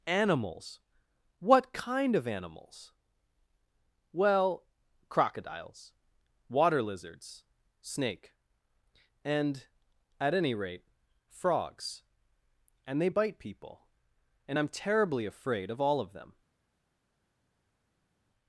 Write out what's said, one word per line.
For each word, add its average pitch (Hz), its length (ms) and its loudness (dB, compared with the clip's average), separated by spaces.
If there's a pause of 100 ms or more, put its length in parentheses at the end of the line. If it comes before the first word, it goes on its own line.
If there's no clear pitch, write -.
"Animals! 165 720 0 (600)
What 247 340 6
kind 254 420 0
of 127 120 2
animals?" 90 680 -10 (1160)
"Well, 190 540 2 (440)
crocodiles, - 840 -2 (560)
water 147 340 4
lizards, 90 640 -12 (360)
snake, - 520 -6 (920)
and, 147 440 0 (520)
at 143 140 2
any 165 200 2
rate, 92 320 -6 (440)
frogs; - 760 -4 (840)
and 139 160 -2
they 180 80 2
bite 208 300 0
people, - 500 -14 (600)
and 143 100 -2
I'm 151 120 0
terribly 190 560 0
afraid 101 460 -4
of 120 100 -6
all 143 200 2
of 98 120 -8
them." - 220 -18 (2250)